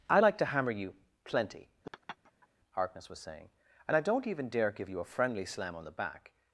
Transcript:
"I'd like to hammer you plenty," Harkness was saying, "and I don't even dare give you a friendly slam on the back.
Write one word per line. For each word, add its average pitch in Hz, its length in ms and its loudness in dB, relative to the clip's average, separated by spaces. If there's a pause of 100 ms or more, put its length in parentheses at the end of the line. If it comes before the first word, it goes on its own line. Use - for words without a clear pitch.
"I'd 196 160 8
like 214 180 6
to 156 80 2
hammer 135 260 0
you 98 220 -6 (300)
plenty," 95 480 -4 (1000)
Harkness 92 360 -4
was 87 100 -14
saying, 78 300 -14 (400)
"and 156 80 4
I 156 60 6
don't 233 260 0
even 147 220 -4
dare 110 240 2
give 98 160 -8
you 92 100 -6
a 85 60 -4
friendly 120 400 0
slam 87 320 -6
on 82 80 -10
the 76 80 -12
back. - 400 -8 (200)